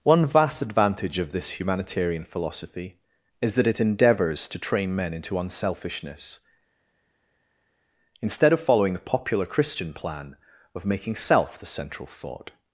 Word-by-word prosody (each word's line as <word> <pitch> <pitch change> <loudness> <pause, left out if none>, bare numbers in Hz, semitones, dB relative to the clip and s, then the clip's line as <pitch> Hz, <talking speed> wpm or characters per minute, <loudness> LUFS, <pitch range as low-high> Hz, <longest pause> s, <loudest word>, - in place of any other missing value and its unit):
One 160 +2 +6
vast 155 0 +3
advantage 105 -3 0
of 85 -5 -5
this - - -1
humanitarian 95 -3 -3
philosophy 90 +2 -7 0.4
is 115 -3 +1
that 125 -1 +2
it 110 -2 +1
endeavours 105 -7 +2
to - - -5
train 95 -1 -2
men 90 -3 -4
into 80 +4 -5
unselfishness, 90 +1 -2 1.8
instead 150 +8 +5
of 165 - +3
following 100 - +2
the 90 - -9
popular 130 -7 -3
Christian 145 - 0
plan 70 -3 -11 0.4
of - - -11
making 100 +3 -3
self - - +5
the - - -15
central - - -1
thought. - - -13
100 Hz, 135 wpm, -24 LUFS, 90-120 Hz, 1.8 s, One